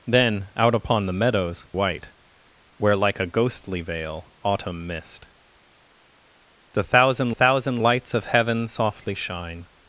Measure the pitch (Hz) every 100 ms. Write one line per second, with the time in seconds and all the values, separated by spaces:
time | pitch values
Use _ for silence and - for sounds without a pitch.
0 | - 123 120 104 95 - 117 113 - 113
1 | 95 92 117 107 87 85 - 90 98 78
2 | - _ _ _ _ _ _ _ 104 101
3 | 101 98 92 113 123 - - 90 85 82
4 | 80 78 - _ 101 101 - 85 87 80
5 | - - - _ _ _ _ _ _ _
6 | _ _ _ _ _ _ _ - 98 127
7 | 131 127 123 113 127 135 131 120 113 123
8 | - 113 - 123 113 117 117 - 110 -
9 | - 98 - 90 85 82 90 _